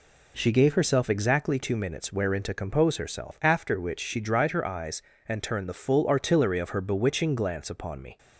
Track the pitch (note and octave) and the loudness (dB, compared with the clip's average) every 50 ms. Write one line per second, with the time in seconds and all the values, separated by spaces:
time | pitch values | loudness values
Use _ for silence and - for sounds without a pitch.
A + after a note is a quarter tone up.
0 | _ _ _ _ _ _ - - - A#2+ A2+ B2+ C3+ D3 - F#3+ F3 - C#3 B2+ | _ _ _ _ _ _ -10 -2 0 2 6 6 6 6 6 2 2 4 2 2
1 | B2+ - G#2+ G2+ G#2 A#2 C3 D3 - - C#3+ C3 - - B2 A2 G2+ F2+ D#2 - | 4 2 0 2 2 2 2 2 2 0 -2 -2 0 -2 -2 -2 -2 -4 -6 -8
2 | - - - G2 G2 G2 G2 G2 G2 - G2 - G2+ F#2+ - D3 D#3+ E3 - - | -10 -6 -2 0 0 2 0 0 -2 -4 -6 -4 -6 0 2 4 4 4 2 -2
3 | - - - - - - - _ - D#3 E3 E3 - - A2 F#2 F2 F2 D#2+ - | -6 -6 -6 -10 -10 -12 -10 _ 2 2 2 2 0 -2 -2 -2 -2 -4 -6 -6
4 | - - - A#2 G#2+ A2 A2 A#2 C#3+ D#3 D#3+ F3 - - F#2+ F2 D#2+ D#2+ - - | -8 -6 -6 -4 -2 0 2 2 2 0 -2 -2 -4 -4 -6 -6 -6 -8 -8 -10
5 | _ _ _ _ _ - A2+ G#2+ - - A#2 G#2 F#2+ F#2 F2+ - - - C3 C#3+ | _ _ _ _ _ -6 -6 -6 -4 -4 -4 -4 -4 -6 -8 -6 0 2 2 4
6 | - - C#3+ C3 - - E3+ D#3+ B2+ G2+ F2+ F2+ F2 - - G2+ F#2+ G2+ G2+ G2 | 4 4 0 0 2 4 4 4 4 4 2 0 -2 -2 -4 -4 -2 0 0 2
7 | A2 C#3 - - E3 D#3+ C#3+ A2+ G#2 F#2 E2+ D2+ - - G#2+ - - F2 D2 C2+ | 2 0 2 2 0 0 0 0 0 -2 -2 -4 -8 -10 -10 -8 -8 -8 -8 -10
8 | C2 C2+ - _ _ _ _ | -12 -16 -18 _ _ _ _